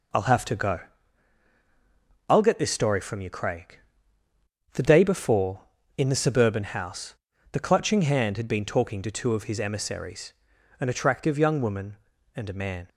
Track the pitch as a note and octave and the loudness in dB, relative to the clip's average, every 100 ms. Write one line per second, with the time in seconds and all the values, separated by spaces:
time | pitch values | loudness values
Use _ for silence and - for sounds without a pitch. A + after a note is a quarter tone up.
0 | _ A2+ G#2 A#2 - G2+ G#2 E2+ - _ | _ -2 4 2 2 -2 -2 -2 -8 _
1 | _ _ _ _ _ _ _ _ _ _ | _ _ _ _ _ _ _ _ _ _
2 | _ _ - E3+ A3 - C3+ - A2 G2 | _ _ 4 4 6 2 -2 0 0 0
3 | - G#2 F2+ - G#2 E2+ - - _ _ | -2 -8 -8 -6 -6 -6 -14 -20 _ _
4 | _ _ _ _ _ _ _ - C3 D#3 | _ _ _ _ _ _ _ -2 6 8
5 | G3 - - G#2+ F#2+ F#2+ _ _ _ - | 6 0 2 2 2 -4 _ _ _ -4
6 | C3+ C3 D3 B2 A2+ A2 G2 A2 F2+ - | 0 0 2 4 2 2 -6 -8 -8 -12
7 | - _ _ _ _ - - F3+ - G#3+ | -16 _ _ _ _ -8 2 2 4 0
8 | D3 C#3+ G#2+ G2+ A2+ G#2+ G2+ C3 A#2+ G2+ | 2 2 0 -2 -2 -2 0 0 0 -4
9 | G#2 - B2+ A2 - G#2 G#2 G#2 - F#2 | -8 -4 -2 -2 -4 -6 -4 -6 -6 -8
10 | F2 F#2 - _ _ _ _ _ C3 B2 | -10 -14 -18 _ _ _ _ _ -4 0
11 | C#3 B2 E3 C#3+ D#3 D3+ A#2 G2 G2 G2+ | 0 0 -2 2 0 2 -2 -4 -10 -14
12 | _ _ _ - G2+ F#2+ G2 F2+ E2+ | _ _ _ -12 -10 -6 -6 -6 -12